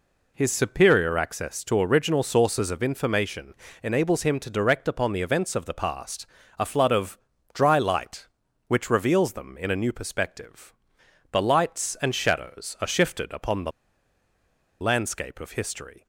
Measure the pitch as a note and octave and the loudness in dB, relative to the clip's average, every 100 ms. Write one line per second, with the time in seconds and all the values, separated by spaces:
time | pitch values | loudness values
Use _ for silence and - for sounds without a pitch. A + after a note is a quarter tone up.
0 | _ _ _ - C3+ - A#2+ - F#3+ A#2+ | _ _ _ -2 -2 2 -2 6 6 6
1 | E2 E2 D#2+ - D#2+ - - A2 F#2 D3 | 4 0 -2 -6 -8 -8 -2 0 4 2
2 | D#3 D3+ - A#2+ A2+ - F#2+ F2+ B2+ C#3 | 2 -2 2 4 4 2 -2 -2 -4 -2
3 | B2 G#2 G2+ - C2+ - - - A2+ A#2+ | 0 0 -2 -6 -14 -20 -20 -10 -2 0
4 | E3 E3+ D3+ C#3+ B2 G#2 G#2 C#3+ - - | 2 2 0 -2 -2 0 2 2 0 -2
5 | B2 G2 F2+ D#3 F#3 A2 E2+ - F2 C2+ | 0 0 0 0 0 -4 -6 -4 -4 -6
6 | - - - - - - G#2 C#3+ B2+ A2 | -10 -14 -14 -20 -20 -6 -2 2 4 2
7 | F#2+ - _ _ _ - C#3+ D#3 G2 F2 | -2 -14 _ _ _ 2 4 4 2 0
8 | A#1+ - - _ _ _ _ A#2+ - A2+ | -4 -18 -20 _ _ _ _ -2 2 2
9 | A2+ F#3 E3+ - C2 C2 F#2+ F#2+ A#2 - | 4 2 2 -4 -14 -8 -4 0 -2 -4
10 | F#2+ - F#2 - - - - _ _ _ | -8 -4 -4 -6 -18 -20 -20 _ _ _
11 | _ _ _ F#2+ G#2 D3 E3+ - - - | _ _ _ 0 4 2 2 -4 -8 -4
12 | C3 B2 A#2+ D#2 B1 - - - G2+ - | -4 0 0 0 -4 -14 -14 -8 -2 0
13 | F3 - - - - G2+ E2 - _ _ | 0 -2 -8 -6 -2 -2 -2 -8 _ _
14 | _ _ _ _ _ _ _ _ G2+ A#2+ | _ _ _ _ _ _ _ _ 0 0
15 | G#2 - C2 - D#2+ - - - C2+ C#2 | -2 -6 -10 -10 -10 -8 -8 -10 -14 -18